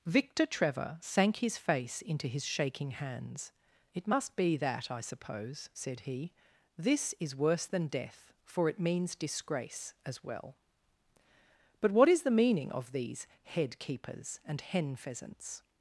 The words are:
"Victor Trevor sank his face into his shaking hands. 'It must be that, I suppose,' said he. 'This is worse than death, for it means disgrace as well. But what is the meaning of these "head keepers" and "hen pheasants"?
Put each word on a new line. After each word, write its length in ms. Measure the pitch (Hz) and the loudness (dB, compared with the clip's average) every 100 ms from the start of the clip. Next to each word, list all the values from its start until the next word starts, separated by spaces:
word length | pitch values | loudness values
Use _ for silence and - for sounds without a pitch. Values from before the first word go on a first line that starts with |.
"Victor 420 | 170 208 - - 311 | 6 4 4 2 2
Trevor 500 | - 160 131 - 165 | 4 2 2 -6 -8
sank 380 | - - 202 214 | 0 4 4 4
his 200 | 233 - | -2 0
face 440 | - 143 123 - | 0 0 0 -8
into 260 | - 151 135 | -4 -2 -2
his 160 | 135 | -4
shaking 480 | - - 143 - 143 | -4 0 -2 -2 -8
hands. 600 | 123 139 120 120 143 - _ _ _ _ | -6 -6 -6 -8 -10 -12 _ _ _ _
'It 140 | 180 208 | -6 0
must 280 | 262 - | 0 0
be 200 | - 175 | 0 2
that, 340 | 151 139 120 - | 2 0 -2 -6
I 120 | 120 | -8
suppose,' 680 | - - - 107 110 147 - | -8 -10 -8 -6 -6 -10 -14
said 280 | - - 123 | -10 -8 -8
he. 320 | - 131 165 _ _ _ _ - | -6 -6 -6 _ _ _ _ -2
'This 380 | 185 285 - - | 2 2 0 -4
is 160 | 156 | -6
worse 300 | 135 151 165 | 2 2 2
than 220 | - 185 156 | 0 -2 0
death, 460 | 135 123 - - _ | -2 -6 -14 -20 _
for 240 | - - 160 | -6 0 2
it 100 | - | 2
means 360 | 170 175 180 | 0 0 -2
disgrace 800 | - 147 - - 139 117 - - _ | -4 -6 -6 -4 -4 -4 -10 -14 _
as 180 | - 127 | -10 -10
well. 320 | 147 113 - - _ _ _ _ _ _ _ _ _ _ _ _ | -8 -10 -10 -18 _ _ _ _ _ _ _ _ _ _ _ _
But 100 | 214 | 4
what 180 | 208 285 | 8 8
is 140 | 349 | 8
the 80 | 269 | 6
meaning 400 | 220 247 190 131 | 6 6 4 0
of 200 | 127 120 | -6 -4
these 340 | 135 120 - - _ | -4 -4 -8 -14 _
"head 360 | - 175 135 - | -6 -2 -2 -4
keepers" 600 | - 127 - - - - | -8 -8 -8 -12 -12 -14
and 160 | - 147 | -8 -8
"hen 360 | - 185 147 131 | -2 -2 -2 -4
pheasants"? 680 | 143 120 - - - - _ _ | -8 -10 -12 -14 -14 -14 _ _